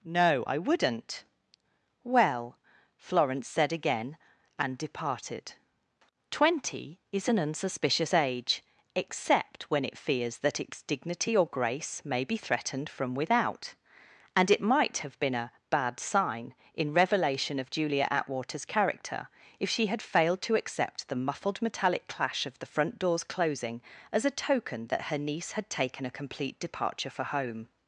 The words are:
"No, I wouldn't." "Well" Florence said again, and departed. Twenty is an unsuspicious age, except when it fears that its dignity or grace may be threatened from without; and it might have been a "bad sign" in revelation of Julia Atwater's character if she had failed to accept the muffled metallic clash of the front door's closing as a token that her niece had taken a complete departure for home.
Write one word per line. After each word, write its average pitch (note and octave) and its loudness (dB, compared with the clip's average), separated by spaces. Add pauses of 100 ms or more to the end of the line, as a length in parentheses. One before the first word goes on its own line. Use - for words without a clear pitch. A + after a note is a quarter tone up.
"No, E3+ 4
I C#3 -2
wouldn't." F3 0 (800)
"Well" D3 2 (400)
Florence C#3 0
said D3+ 2
again, C#3+ -2 (400)
and C3 -2
departed. - -6 (760)
Twenty G#3+ 0 (100)
is G3 -2
an A#3 4
unsuspicious D#3 0
age, C3 2 (320)
except - 0
when D3 0
it - -6
fears A#2+ -2
that - 0
its - -10
dignity F3 -4
or F#3 6
grace B2 -4
may C3 -2
be C3 -2
threatened C3+ -2
from B2+ -4
without; D3+ 0 (640)
and F#3 6
it G3+ 6
might B3+ 2
have - -10
been C3 0
a A#2+ -4 (180)
"bad B2+ 2
sign" B2 -2 (200)
in D3 0
revelation D#3 2
of C3 -6
Julia C#3+ 0
Atwater's C#3 -4
character - 0 (320)
if - -2
she A3 0
had A3+ -2
failed F3 2
to A3+ 0
accept - -4
the B2+ -2
muffled C#3+ -4
metallic F#3 0
clash - -4
of C3+ -10
the - -10
front C#3+ 0
door's E3+ 0
closing C3 -2 (320)
as A3 2
a C#4 2
token B2 -2
that - -2
her D3+ 0
niece D3 -4
had G#3+ -4
taken C3 -2
a B2 -6
complete C3+ -8
departure - -4
for B2+ -6
home. A#2 -4 (200)